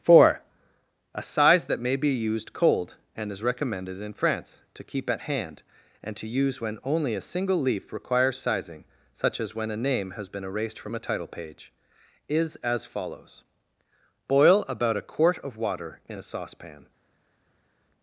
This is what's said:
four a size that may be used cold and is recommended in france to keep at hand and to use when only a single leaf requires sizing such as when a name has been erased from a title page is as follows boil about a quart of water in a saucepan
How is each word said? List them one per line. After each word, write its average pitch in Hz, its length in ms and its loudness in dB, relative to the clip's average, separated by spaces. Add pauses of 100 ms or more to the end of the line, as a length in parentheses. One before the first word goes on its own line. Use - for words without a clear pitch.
four 139 400 10 (720)
a 110 80 -6
size 151 440 4
that 135 140 -2
may 123 160 0
be 139 140 0
used 113 440 -2
cold 107 420 0 (200)
and 104 160 -6
is 98 120 -8
recommended 101 580 -4
in 104 120 -8
france - 500 -2 (100)
to - 100 -14
keep - 260 -4
at 113 120 -2
hand 95 400 -4 (420)
and 104 140 -8
to 113 100 -8
use 131 320 0
when 110 240 -4
only 143 300 0
a 98 80 -2
single 185 400 -2
leaf 127 320 0
requires 127 460 0
sizing 90 460 -4 (280)
such - 260 -2
as 110 140 -4
when 110 160 -4
a 107 80 -4
name 113 340 0
has 98 180 -8
been 98 140 -8
erased 104 360 -6
from 110 160 -8
a 113 40 -4
title 95 280 -4
page - 440 -12 (560)
is 160 300 -2
as 120 300 -2
follows 80 560 -8 (840)
boil 165 400 6
about 113 300 0
a 101 60 -4
quart 170 360 2
of 117 180 -10
water 87 420 -4 (100)
in 107 80 -8
a - 60 -10
saucepan 80 640 -12 (1160)